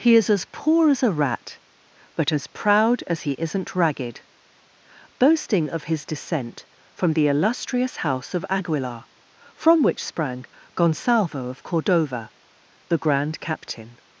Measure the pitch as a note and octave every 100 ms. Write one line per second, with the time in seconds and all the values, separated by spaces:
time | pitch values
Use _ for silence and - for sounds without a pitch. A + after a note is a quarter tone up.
0 | A#3+ A3+ G#3+ G3+ - - D4+ E4 D#4+ C#4
1 | A#3+ D#3 C#3 A#2 - - _ _ _ _
2 | _ - D3+ D3 - - G#3 G#3 A3+ A#3+
3 | - E3 D3 C#3 E3 F#3+ - F3+ E3 C#3+
4 | B2 A#2 _ _ _ _ _ _ _ -
5 | - _ C4+ D#4+ - F#3 D3+ D#3+ - D#3
6 | - D3 - D#3 A#2+ - - _ _ -
7 | E3+ D#3+ D3 C#3+ G3 B3 - B3 B3+ -
8 | D#3+ C3 - F3 E3 F#3+ F3 D3+ B2+ A#2+
9 | - _ _ _ - _ D#4+ E4 A3+ -
10 | - - C#3+ B2+ B2+ - - - E3+ D3+
11 | - A#3+ F3 C#3 B2 B2+ - E3 F3 F3
12 | D3 B2 A2 _ _ _ _ _ _ E3
13 | D#3 C#3 D3 D#3 - D#3 - - A2+ A#2+
14 | _ _